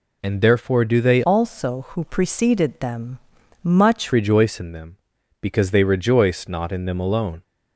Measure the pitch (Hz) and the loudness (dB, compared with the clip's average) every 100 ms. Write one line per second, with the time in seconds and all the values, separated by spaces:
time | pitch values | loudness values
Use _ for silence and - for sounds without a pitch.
0 | _ _ 98 98 113 120 - 123 113 120 | _ _ -6 2 2 2 2 0 2 2
1 | 123 123 143 208 233 - 131 127 - - | 4 2 2 2 0 -4 -8 -6 -10 -10
2 | 160 - 185 - 233 220 151 - 123 117 | -6 -4 -4 0 0 2 0 -2 -8 -8
3 | 117 127 _ _ _ _ 175 180 214 233 | -10 -14 _ _ _ _ 0 4 4 2
4 | - 120 101 107 110 - 85 82 82 87 | 0 0 2 2 2 -2 -12 -12 -16 -20
5 | _ _ _ _ 101 - 92 98 95 95 | _ _ _ _ -4 -2 2 2 2 0
6 | 95 127 98 87 - 87 85 92 90 90 | 2 2 2 -2 -8 -8 -6 -6 -6 -4
7 | 92 110 104 82 _ _ _ | -4 -4 -6 -10 _ _ _